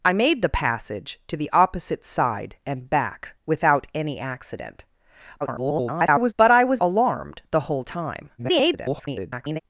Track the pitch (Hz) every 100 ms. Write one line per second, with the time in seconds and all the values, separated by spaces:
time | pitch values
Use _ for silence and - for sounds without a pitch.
0 | 180 190 262 294 180 - 135 117 - 104
1 | - - - 151 151 165 185 180 - 156
2 | - - 127 104 104 - - 131 127 151
3 | 113 - - - - 156 160 143 - 156
4 | 151 131 131 127 - - 55 - - _
5 | _ - - - 139 120 131 151 120 156
6 | 165 143 240 - 226 240 254 262 180 196
7 | 240 131 135 - _ 160 - 139 123 175
8 | 156 - 147 - 120 349 311 - - 147
9 | - 131 87 123 147 156